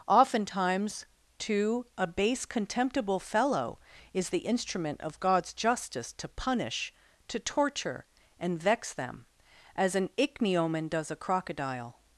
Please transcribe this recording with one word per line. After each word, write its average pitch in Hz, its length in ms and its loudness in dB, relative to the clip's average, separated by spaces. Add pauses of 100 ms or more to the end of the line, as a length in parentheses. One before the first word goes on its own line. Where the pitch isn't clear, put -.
Oftentimes 202 960 4 (320)
too 214 480 0 (120)
a 190 80 2
base 202 400 0
contemptible 220 720 0
fellow 214 600 0 (340)
is 180 160 -2
the 180 120 0
instrument 175 640 -2
of - 180 -8
God's 185 340 2
justice - 600 -2
to - 140 -12
punish, - 680 -4 (360)
to 233 100 -4
torture, - 680 -2 (340)
and 170 220 -2
vex 208 320 0
them, 120 320 -8 (500)
as 185 200 2
an 190 220 2
ichneumon 165 720 2
does 160 220 -2
a 156 40 -4
crocodile. 135 840 -4 (200)